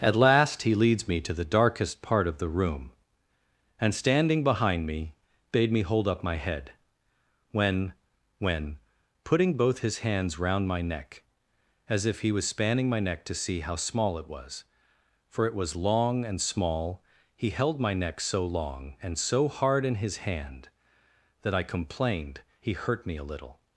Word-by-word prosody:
At 110 Hz, 0 st, +5 dB
last 135 Hz, +5 st, +7 dB
he 110 Hz, -, +4 dB
leads 115 Hz, 0 st, +4 dB
me 85 Hz, -3 st, 0 dB
to 90 Hz, -, -4 dB
the 85 Hz, +1 st, -4 dB
darkest 75 Hz, -, +3 dB
part 100 Hz, -5 st, +2 dB
of 80 Hz, -4 st, -4 dB
the 85 Hz, -, -3 dB
room, 80 Hz, -7 st, -2 dB, 0.9 s
and 110 Hz, -2 st, +2 dB
standing 155 Hz, +6 st, +3 dB
behind 105 Hz, -, +2 dB
me, 80 Hz, 0 st, -6 dB, 0.4 s
bade 115 Hz, 0 st, +3 dB
me 115 Hz, -2 st, +3 dB
hold 110 Hz, +2 st, +1 dB
up 90 Hz, -2 st, -1 dB
my 85 Hz, -2 st, -2 dB
head, 75 Hz, -, -5 dB, 0.8 s
when 95 Hz, -3 st, +1 dB, 0.5 s
when, 75 Hz, -6 st, -2 dB, 0.4 s
putting 175 Hz, +3 st, +3 dB
both 125 Hz, +1 st, +2 dB
his 110 Hz, -3 st, -2 dB
hands 95 Hz, -7 st, -2 dB
round 95 Hz, +2 st, +1 dB
my 90 Hz, -1 st, -1 dB
neck, 85 Hz, -4 st, -7 dB, 0.7 s
as 105 Hz, 0 st, 0 dB
if 110 Hz, -3 st, -1 dB
he 110 Hz, -, +1 dB
was 100 Hz, -3 st, 0 dB
spanning 115 Hz, +5 st, +1 dB
my 115 Hz, -3 st, +1 dB
neck 90 Hz, -4 st, -3 dB
to -, -, -7 dB
see 90 Hz, -3 st, -3 dB
how 85 Hz, +3 st, -5 dB
small 95 Hz, 0 st, -1 dB
it 80 Hz, -, -14 dB
was, 75 Hz, -, -11 dB, 0.6 s
for 115 Hz, 0 st, 0 dB
it 115 Hz, -, -5 dB
was 90 Hz, -6 st, -3 dB
long 115 Hz, +7 st, +1 dB
and 100 Hz, -6 st, -5 dB
small, 85 Hz, +2 st, -1 dB, 0.3 s
he -, -, -2 dB
held 145 Hz, +3 st, 0 dB
my 105 Hz, -6 st, +1 dB
neck 90 Hz, -3 st, -3 dB
so 95 Hz, -3 st, 0 dB
long 70 Hz, -5 st, -6 dB
and 85 Hz, -4 st, -7 dB
so 130 Hz, -, +3 dB
hard 135 Hz, -1 st, +2 dB
in 130 Hz, -2 st, 0 dB
his 105 Hz, -1 st, -3 dB
hand 70 Hz, -9 st, -7 dB, 0.7 s
that -, -, -1 dB
I -, -, +1 dB
complained 85 Hz, -, -4 dB, 0.2 s
he -, -, -3 dB
hurt -, -, -3 dB
me 85 Hz, -3 st, -6 dB
a 75 Hz, -, -9 dB
little. 75 Hz, +1 st, -12 dB
95 Hz, 175 wpm, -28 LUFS, 85-115 Hz, 0.9 s, last